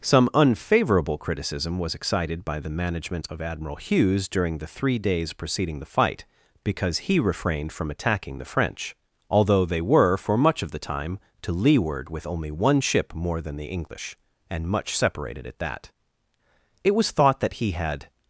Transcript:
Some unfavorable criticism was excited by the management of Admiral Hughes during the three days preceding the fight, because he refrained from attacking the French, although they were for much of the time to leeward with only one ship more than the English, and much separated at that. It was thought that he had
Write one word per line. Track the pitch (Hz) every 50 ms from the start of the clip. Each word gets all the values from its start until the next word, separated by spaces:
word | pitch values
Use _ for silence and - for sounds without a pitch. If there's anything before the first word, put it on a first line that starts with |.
Some | - - 143 131 123 117 -
unfavorable | 143 151 135 113 - - - 214 233 226 139 101 90 73 80 76 -
criticism | - - 82 - 71 - 73 71 - 82 87
was | 92 87 80 -
excited | - - - 110 92 85 76 82 85 -
by | 82 73 76
the | 78 80
management | 78 85 87 87 85 82 78 - 90 82 - -
of | 82 80
Admiral | 82 82 80 78 80 76 71
Hughes | - - - 208 190 113 92 95 98 95
during | - - 95 87 82 82
the | 76 78
three | 78 - - - 135 127
days | 113 98 101 92 85 82 80
preceding | - - 85 80 - - 95 82 78 71
the | 67
fight, | - - - 123 78 - - - _ _ _ _ _ _ _ _
because | 110 95 - 101 90 82 -
he | - - 196 175
refrained | 120 95 82 - - 87 80 73 76 78
from | - - 85 76
attacking | 73 - - 120 107 98 - 71 67 62
the | 62
French, | - - 139 117 64 50 - - - - _ _ _ _ _ _ _
although | - 104 104 95 101 95 92
they | 85 87 82
were | 82 98 143 156 107 90 92
for | - - - 104
much | 117 143 160 156 - -
of | 76
the | - 76
time | - - 78 69 73 82 92 101 _ _ _ _
to | - -
leeward | 85 85 107 143 156 123 87 78 73 67 65 71
with | 78 78 -
only | 78 87 82 80 76
one | 76 78 101 131 143 139
ship | 131 - - 95 - _ -
more | 80 85 87 82 82
than | 71 78 71
the | 73 76
English, | - 90 90 78 - - - - - - _ _ _ _ _ _ _
and | 92 82 82 87
much | 101 95 - - -
separated | - 127 107 _ 78 71 57 58 67 60
at | 65 - _
that. | 85 76 58 - - - _ _ _ _ _ _ _ _ _ _ _ _ _ _ _ _ _ _
It | _ - 202
was | 226 214 -
thought | - - 147 135 135 _
that | - 101 -
he | - 123 104
had | 85 82 85 78 73 69 - - _ _ _